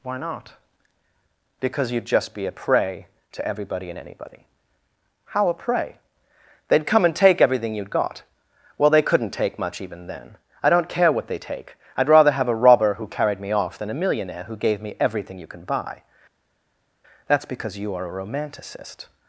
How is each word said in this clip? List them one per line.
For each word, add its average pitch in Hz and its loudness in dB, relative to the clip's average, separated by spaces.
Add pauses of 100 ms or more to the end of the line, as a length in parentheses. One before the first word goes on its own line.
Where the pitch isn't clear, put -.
"Why 127 -8
not?" 135 -10 (1040)
"Because 131 -2
you'd 117 -4
just - 0
be 98 -6
a 90 -4
prey 95 0 (240)
to - -8
everybody 98 -6
and 87 -10
anybody." - -16 (800)
"How 202 0
a 165 -2
prey?" 180 -4 (720)
"They'd 151 4
come 208 4
and 170 2
take 185 6
everything 117 2
you'd 101 -6
got." - -4 (560)
"Well, 147 6
they 151 6
couldn't 123 0
take 107 -4
much 92 -6
even 87 -12
then. 104 -12 (260)
I 143 4
don't 175 2
care 170 2
what 113 -2
they 90 -4
take. 80 -10 (200)
I'd 131 0
rather 151 8
have 131 -2
a 120 0
robber 110 6
who 104 -8
carried 104 0
me 98 -8
off 98 0
than 104 -8
a 139 -4
millionaire 95 -4
who 113 -10
gave 107 0
me 104 -8
everything 107 -2
you 80 -14
can 90 -16
buy." 127 -6 (1200)
"That's 143 2
because 104 -8
you 101 -4
are 90 -6
a 92 -6
romanticist." - -12 (220)